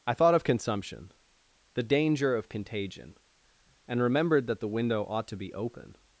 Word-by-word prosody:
I 120 - +1
thought 165 +4 +7
of 170 - +4
consumption, 105 -4 -2 0.6
the 125 - 0
danger 140 +1 +3
of 110 - -5
contagion, 100 - -8 0.7
and 120 0 -1
remembered 145 +2 +3
that 115 -4 -2
the 110 - -4
window 115 0 0
ought 110 +2 -4
to 110 - -9
be 95 -2 -10
open. 115 +4 -9
115 Hz, 165 wpm, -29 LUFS, 105-140 Hz, 0.7 s, thought